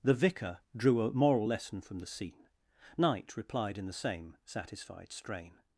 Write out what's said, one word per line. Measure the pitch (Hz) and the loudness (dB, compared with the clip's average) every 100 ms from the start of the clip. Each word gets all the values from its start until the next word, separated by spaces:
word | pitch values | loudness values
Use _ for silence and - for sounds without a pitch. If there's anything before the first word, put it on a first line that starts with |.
The | 127 | 4
vicar | 127 180 - 95 87 _ | 6 4 2 -8 -8 _
drew | 117 127 117 | 2 4 6
a | 110 | 2
moral | 127 143 127 | 4 4 4
lesson | 107 113 - 98 | 2 -2 -4 -12
from | - 92 | -8 -10
the | 87 | -10
scene; | - 87 - _ _ _ _ - - | -10 -10 -12 _ _ _ _ -12 2
Knight | 165 107 - | 2 2 -6
replied | - - 127 104 98 | -12 -6 -4 -4 -4
in | |
the | 95 | -8
same | - 127 87 82 - | -6 -6 -6 -10 -18
satisfied | - 107 - 104 - 90 87 | -12 -12 -10 -14 -14 -16 -14
strain. | - - 95 85 87 _ | -14 -10 -10 -12 -20 _